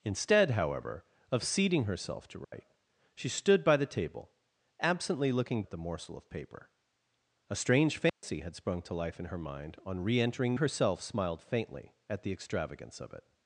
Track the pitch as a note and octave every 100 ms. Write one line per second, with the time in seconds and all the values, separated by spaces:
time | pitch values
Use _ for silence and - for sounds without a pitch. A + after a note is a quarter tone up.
0 | A2 G2 - G#3+ F3 A2 D#2 C2+ A1+ A1
1 | _ _ _ B2 - - G3 E3+ G#2 F2
2 | - B1+ - - - - _ _ _ _
3 | _ - C#3 - - G3 D#3+ C#3+ C#3 -
4 | D#2+ - - _ _ _ _ - D#3+ F3
5 | - D3+ C#3 B2 A#2+ A#2+ G2 E2+ E2 E2
6 | - D2+ _ D#2+ C2 - - _ _ _
7 | _ _ _ _ _ A#2+ - B2+ D#3 -
8 | E3 _ - D#2+ E2 - - F2 - E2+
9 | E2+ - F2 F2+ D2+ C#2+ D2+ - F#2+ F#2
10 | F#2 A#2+ A#2+ - B2 B2 D3 - A#2+ F2
11 | - G#2+ F2+ E2 - A#2+ - C2+ A1 _
12 | - G#2 G#2 F#2 - F#2+ D2+ C#2+ A#1 -
13 | - G1+ _ _